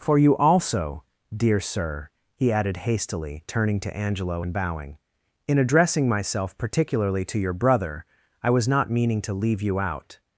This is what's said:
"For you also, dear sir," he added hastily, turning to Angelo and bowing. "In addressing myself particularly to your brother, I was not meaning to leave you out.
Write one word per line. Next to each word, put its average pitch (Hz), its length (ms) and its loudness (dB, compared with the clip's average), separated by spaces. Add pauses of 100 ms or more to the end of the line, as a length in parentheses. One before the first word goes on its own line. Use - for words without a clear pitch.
"For 147 160 2
you 147 180 6
also, 113 680 0 (280)
dear 107 280 2
sir," 78 500 -4 (260)
he 123 160 2
added 101 260 0
hastily, 85 680 -4
turning 107 360 0
to 101 140 -8
Angelo 95 480 -4
and 87 120 -4
bowing. 80 440 -6 (520)
"In 143 100 4
addressing 143 480 4
myself 101 500 -2
particularly 104 680 -2
to - 120 -6
your 95 160 -2
brother, 92 520 0 (360)
I 120 100 0
was 123 180 2
not 139 200 2
meaning 117 340 0
to 107 100 -6
leave 101 280 0
you 98 200 0
out. 85 400 -8 (160)